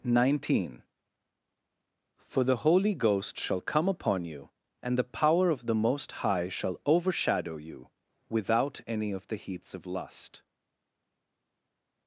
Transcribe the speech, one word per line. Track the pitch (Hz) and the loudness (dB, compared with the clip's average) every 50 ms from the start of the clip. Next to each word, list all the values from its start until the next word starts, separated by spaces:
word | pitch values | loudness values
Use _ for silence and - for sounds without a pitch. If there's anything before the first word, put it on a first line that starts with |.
| - | 0
Nineteen | 123 120 120 123 135 143 143 - - 143 110 90 73 62 60 _ _ _ _ _ _ _ _ _ _ _ _ _ _ _ _ _ _ _ _ _ _ _ _ _ _ _ | 2 2 4 4 4 2 0 0 0 0 0 0 -2 -8 -14 _ _ _ _ _ _ _ _ _ _ _ _ _ _ _ _ _ _ _ _ _ _ _ _ _ _ _
For | _ _ _ - 135 127 | _ _ _ 0 2 4
the | 127 131 117 - | 4 2 4 4
Holy | 151 170 190 196 214 196 | 4 4 4 4 2 0
Ghost | 135 113 107 101 98 98 - - | 2 2 2 2 2 0 -4 -8
shall | - - - 98 92 | -6 -2 -2 -2 -2
come | - - - 151 170 | -2 0 0 0 0
upon | 190 185 - - 113 98 92 87 | 0 -2 0 0 0 0 0 -2
you, | 85 78 71 69 - _ _ _ _ _ _ | -6 -8 -10 -14 -16 _ _ _ _ _ _
and | - 123 127 | -4 -2 0
the | 123 123 | 0 0
power | _ - - 160 151 165 180 185 180 | _ -2 0 2 4 4 4 2 2
of | 156 123 123 | 0 0 0
the | 117 113 | 0 0
Most | 110 107 117 135 143 - - - - - | 2 2 2 0 0 -4 -10 -8 -4 0
High | 113 98 90 87 | 0 0 0 0
shall | 92 - - - 95 92 - _ | -2 -4 -4 -4 -4 -4 -2 _
overshadow | 143 156 175 165 - - - - - 104 92 82 82 80 | 2 2 2 2 0 -2 0 0 0 0 0 -2 -4 -8
you, | 78 78 80 76 65 64 - _ _ _ _ _ _ _ _ | -8 -10 -12 -12 -14 -16 -20 _ _ _ _ _ _ _ _
without | 113 113 101 - 110 117 131 143 - - - | -2 -2 2 2 2 2 2 0 -6 -10 -8
any | - 117 107 107 104 | -6 -4 -2 -2 -2
of | 101 92 - | -4 -6 -6
the | - 113 | -6 -8
heats | 101 - - 92 87 _ - - | -8 -6 -8 -8 -8 _ -12 -12
of | 92 - | -10 -8
lust. | 90 92 90 78 - - - - - - - _ _ _ _ _ _ _ _ _ _ _ _ _ _ _ _ _ _ _ _ _ _ _ _ _ _ _ _ _ _ _ _ _ | -6 -6 -6 -6 -8 -12 -14 -14 -14 -16 -20 _ _ _ _ _ _ _ _ _ _ _ _ _ _ _ _ _ _ _ _ _ _ _ _ _ _ _ _ _ _ _ _ _